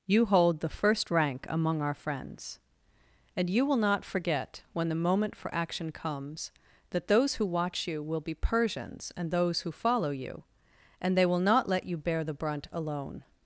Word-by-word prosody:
You 215 +5 +5
hold 175 -6 +5
the 160 - -2
first 210 +4 +2
rank 150 -6 +2
among 160 -1 0
our 145 0 0
friends. 145 -1 -7 0.8
And 180 -1 0
you 235 +8 +3
will 280 -1 +3
not 205 -3 +3
forget, 165 -8 -3
when 165 -1 -1
the 160 - -1
moment 185 +6 +1
for - - -9
action 165 -1 -3
comes, 150 -1 -6 0.4
that 180 - -3
those 245 +7 +5
who 215 - 0
watch 175 -1 -1
you 155 -3 -4
will 160 +1 -2
be 160 +1 -6
Persians, 230 +7 -2
and 175 -2 -5
those 175 -1 +2
who 170 - -5
follow 230 -1 +1
you, 135 -3 -7 0.6
and 185 0 0
they 185 - +7
will 180 0 +2
not 210 +5 +4
let 185 -1 +1
you 175 - -4
bear 160 +1 -1
the 155 0 -4
brunt 150 0 -4
alone." 150 -4 -5
170 Hz, 185 wpm, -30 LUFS, 155-190 Hz, 0.8 s, they